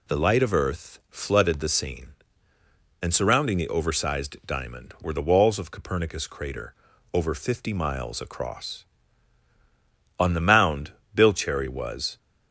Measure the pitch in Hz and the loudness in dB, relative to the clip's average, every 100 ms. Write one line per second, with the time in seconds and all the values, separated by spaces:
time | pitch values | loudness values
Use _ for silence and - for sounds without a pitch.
0 | _ 71 85 120 123 85 67 - - - | _ 0 2 2 2 2 0 -4 -14 -20
1 | _ - - 101 98 73 76 - 69 62 | _ -14 2 4 4 0 -2 -2 -4 -12
2 | 64 - _ _ _ _ _ _ _ _ | -18 -20 _ _ _ _ _ _ _ _
3 | 87 - 104 127 143 92 80 82 80 80 | -2 2 4 4 2 -2 0 -2 -2 -2
4 | 78 71 69 - - 69 62 60 60 - | -2 -4 -6 -14 -8 -8 -8 -14 -16 -10
5 | 82 78 76 92 110 101 85 - - 87 | -6 -4 4 6 6 4 -8 -12 -6 -4
6 | 82 69 - - 71 60 58 _ _ _ | -4 -6 -10 -8 -8 -8 -12 _ _ _
7 | _ 90 78 71 - 120 - 98 76 67 | _ -2 0 -2 -4 -4 -4 -2 -2 -2
8 | 58 58 62 - 60 - - - _ _ | -6 -8 -10 -8 -8 -8 -12 -14 _ _
9 | _ _ _ _ _ _ _ _ _ _ | _ _ _ _ _ _ _ _ _ _
10 | _ - 90 85 90 110 90 71 73 - | _ 0 2 2 4 6 4 0 -8 -16
11 | _ 101 110 - - 71 67 64 60 60 | _ 4 4 4 -4 -2 -4 -6 -8 -6
12 | - - _ _ _ | -10 -10 _ _ _